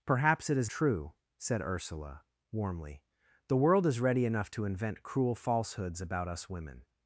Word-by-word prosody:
"Perhaps 155 +4 +4
it 145 - +3
is 120 -5 0
true," 105 - 0 0.2
said - - -1
Ursula, 75 -4 -7 0.3
warmly. 85 -9 -6 0.4
"The 135 - +3
world 175 +7 +6
is 130 -7 +2
ready 125 -1 +4
enough 110 -3 -1
to 110 - -4
invent 100 +1 -4
cruel 125 -3 +1
falsehoods 105 -7 -2
about 90 -1 -4
us 85 +3 -7
women." 75 -9 -11
105 Hz, 160 wpm, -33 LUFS, 85-130 Hz, 0.4 s, world